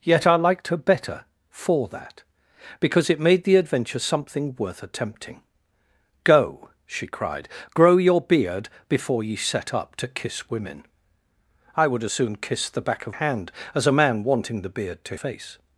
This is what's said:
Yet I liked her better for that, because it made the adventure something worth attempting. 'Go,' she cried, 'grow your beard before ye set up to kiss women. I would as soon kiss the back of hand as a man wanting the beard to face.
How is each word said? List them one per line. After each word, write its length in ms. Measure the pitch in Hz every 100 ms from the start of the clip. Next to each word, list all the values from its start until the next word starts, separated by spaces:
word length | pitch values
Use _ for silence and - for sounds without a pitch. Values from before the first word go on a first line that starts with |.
Yet 240 | 170 165
I 100 | 180
liked 340 | 170 175 190 -
her 80 | 165
better 480 | - 185 - - _ _ _
for 380 | - - 160 110
that, 340 | - - - _ _ _ _ - -
because 300 | 151 175 156
it 100 | 156
made 240 | 160 180
the 120 | 196
adventure 440 | 190 165 131 117 127
something 560 | - 151 147 143 147 127
worth 240 | 98 -
attempting. 640 | - - 110 - - - _ _ _ _ _ _ _ _
'Go,' 460 | - 151 85 67 - _ _
she 180 | -
cried, 420 | - - 95 73 - - -
'grow 220 | - 170 180
your 240 | 180 175
beard 480 | - 165 92 92 101 - _
before 340 | 139 - 120
ye 120 | 110
set 380 | 107 - - -
up 220 | 110 - -
to 100 | -
kiss 420 | - 117 - -
women. 360 | 113 95 71 - _ _ _ _ _ _ _ _
I 120 | - 156
would 160 | 120
as 100 | 110
soon 260 | - 120 104
kiss 340 | - 117 -
the 100 | -
back 260 | 110 117 -
of 100 |
hand 420 | - 151 120 82 - -
as 120 | 147 135
a 60 |
man 320 | 139 147 110
wanting 380 | 110 131 - 113
the 80 | 95
beard 340 | 107 95 85 -
to 100 |
face. 440 | 92 139 - - - _